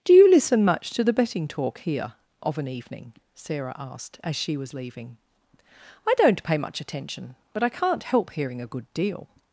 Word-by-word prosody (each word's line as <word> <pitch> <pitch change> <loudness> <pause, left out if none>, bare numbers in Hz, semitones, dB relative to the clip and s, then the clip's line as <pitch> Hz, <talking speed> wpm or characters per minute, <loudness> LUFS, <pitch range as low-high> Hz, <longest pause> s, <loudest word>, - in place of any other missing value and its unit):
"Do 360 - +7
you 385 +1 +12
listen 250 - +6
much 175 -4 +1
to 235 - 0
the 235 - +4
betting 230 -9 -1
talk 140 -3 -5
here 140 -9 -5 0.3
of 155 +1 -4
an 150 -3 -4
evening?" 120 -1 -12 0.2
Sarah 140 -5 -7
asked, 140 -2 -13
as 165 -3 -4
she 155 +3 -2
was 135 -3 -9
leaving. 125 -3 -12 0.9
"I 460 - +5
don't 275 - +5
pay 160 -1 0
much 145 - -6
attention, 140 -4 -10 0.2
but 215 +2 -3
I 240 - +3
can't 360 +5 -1
help 235 -9 0
hearing 130 -6 -6
a 120 - -10
good 125 0 -10
deal." 180 +2 -4
155 Hz, 195 wpm, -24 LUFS, -, 0.9 s, you